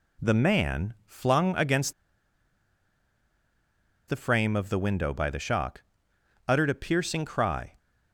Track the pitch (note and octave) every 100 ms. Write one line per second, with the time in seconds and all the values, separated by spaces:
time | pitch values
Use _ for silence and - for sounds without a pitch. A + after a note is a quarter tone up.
0 | _ - G#2+ A2 D3+ G#3 D2+ C2+ G2+ -
1 | _ - B2+ C3+ F#3 - D3 C3+ C#3 -
2 | _ _ _ _ _ _ _ _ _ _
3 | _ _ _ _ _ _ _ _ _ _
4 | _ C3+ - A#2 G#2+ G#2+ G2 G2 G2+ F#2+
5 | D#2 C#2 D2 D2 - A2+ C2 - _ _
6 | _ _ _ _ - C3+ D3 C#3+ - E3+
7 | E3 E3 D#3 - G#2+ C2+ B1 _ _ _
8 | _